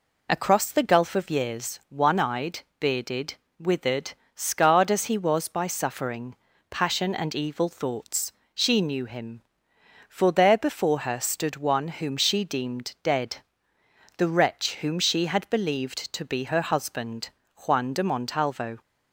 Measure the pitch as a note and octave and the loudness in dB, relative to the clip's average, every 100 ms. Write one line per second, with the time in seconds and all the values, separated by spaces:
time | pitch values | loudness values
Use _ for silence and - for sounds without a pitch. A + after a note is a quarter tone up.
0 | _ _ - D#3+ - G3+ - - B3 E3+ | _ _ -2 -2 4 4 4 0 4 4
1 | E3+ G3 F3+ D3 A#2+ A#2 - - _ C#3+ | 4 -2 -2 -2 -2 -6 -8 -12 _ 2
2 | C#3+ F3+ B2+ A#2+ D3+ - _ _ D3 B2+ | 2 4 0 -2 -6 -8 _ _ 0 0
3 | A#2+ B2+ D3 - _ _ E3+ - B2+ C3+ | -4 -6 -6 -12 _ _ -2 0 0 -2
4 | - - _ - - - D#3+ E3+ F#3 G#3 | -6 -18 _ -8 -6 4 6 6 4 0
5 | - G#3+ F3 D#3 - F3 F3+ - C3+ - | 0 -2 0 0 -2 -4 -4 -4 -4 -4
6 | B2+ A#2 B2 B2 _ _ _ - F3 - | -8 -6 -10 -14 _ _ _ -4 -2 0
7 | F#3 F#3+ D#3 D3+ D3+ - E3+ - C3+ A#2 | -2 -2 -4 -4 -6 -2 -4 -2 -6 -6
8 | - - - _ _ - - A#3 D#3+ C3+ | -6 -6 -6 _ _ -2 2 2 2 -2
9 | A#2+ A#2+ A2+ A#2 _ _ _ _ _ - | -6 -10 -12 -14 _ _ _ _ _ -20
10 | - - F#3 E3+ F#3 A3 D4 - E3+ D3 | -20 2 4 6 6 6 2 0 0 0
11 | C3 B2 - - D#3 C#3 D3 C3+ D#3 - | -2 -4 -4 -2 -4 -2 0 0 -2 -6
12 | D3+ C3+ - G3+ G3 C3+ B2+ B2 B2 - | -6 0 0 0 -2 -4 -4 -6 -10 -6
13 | - C#3 B2 - _ _ _ _ _ _ | -2 -2 -2 -10 _ _ _ _ _ _
14 | _ - F3 E3+ D#3 - - - D3+ E3+ | _ -2 0 4 2 2 -6 -4 -4 0
15 | - E3+ E3+ G3 - A3+ F3+ C#3 C3 - | 0 0 0 -2 0 -2 0 -2 -4 -8
16 | - - D3+ C3 C3 D#3+ E3+ D#3 - C3+ | -10 -10 -4 -4 0 0 2 0 0 -8
17 | A#2 A2+ - _ _ _ - C3+ B2+ C3+ | -8 -10 -12 _ _ _ 0 2 2 -2
18 | F#3 B2+ B2 D#3 D3 C3 A#2 A2+ _ _ | -2 -2 -2 -2 -2 -2 -8 -8 _ _
19 | _ | _